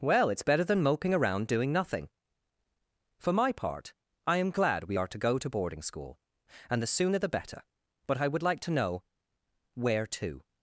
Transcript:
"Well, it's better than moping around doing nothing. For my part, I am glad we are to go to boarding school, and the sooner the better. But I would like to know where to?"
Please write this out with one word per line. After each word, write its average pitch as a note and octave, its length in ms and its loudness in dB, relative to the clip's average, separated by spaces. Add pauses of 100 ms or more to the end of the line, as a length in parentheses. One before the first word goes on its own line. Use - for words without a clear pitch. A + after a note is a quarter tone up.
"Well, E3+ 280 4
it's G2+ 120 -2
better D3+ 220 2
than G3 180 2
moping D#3 320 2
around G#2+ 340 2
doing B2 240 2
nothing. D3+ 380 -4 (1080)
For - 120 0
my A#3 200 4
part, D2+ 420 -6 (320)
I E3+ 120 2
am F#3 120 2
glad B2 360 0
we G2 120 -2
are F#2 140 0
to - 80 -12
go A#2 200 2
to C3 120 -4
boarding F2 340 -4
school, C#2 360 -12 (520)
and A#2+ 100 0
the A2+ 60 -2
sooner F#3 320 0
the F#3+ 80 -2
better. - 360 -6 (440)
But C3 140 -2
I C#3+ 80 0
would D#3 120 -2
like F3 200 0
to E3+ 100 -4
know G2 320 0 (720)
where A2 320 0
to?" D2+ 360 -6 (200)